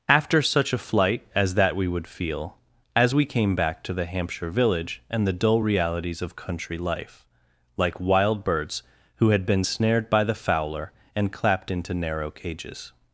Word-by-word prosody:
After 150 +3 +6
such 140 -1 +2
a - - +2
flight 110 0 +1
as 95 -2 +2
that 95 -3 +4
we 95 -1 -1
would 90 -2 -4
feel, - - -6 0.4
as 120 +3 +5
we 145 0 +4
came 110 -8 +1
back 80 -2 -1
to 95 - -5
the 90 -1 -2
Hampshire 90 -1 -5
village 90 -7 0
and 110 -3 0
the - - +2
dull 110 +5 +3
realities 85 -5 -1
of 90 - -7
country 85 -1 -7
life, 85 -1 -6 0.5
like - - 0
wild 95 +3 +3
birds - - -2 0.3
who 115 -1 +4
had 100 -3 +3
been 95 0 +2
snared 110 +4 +1
by 110 0 +5
the 110 +1 -1
fowler 75 -7 -2 0.2
and 100 -2 -1
clapped 95 0 0
into 90 0 -4
narrow 80 -3 -3
cages. 80 -6 -10
95 Hz, 180 wpm, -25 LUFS, 85-110 Hz, 0.5 s, After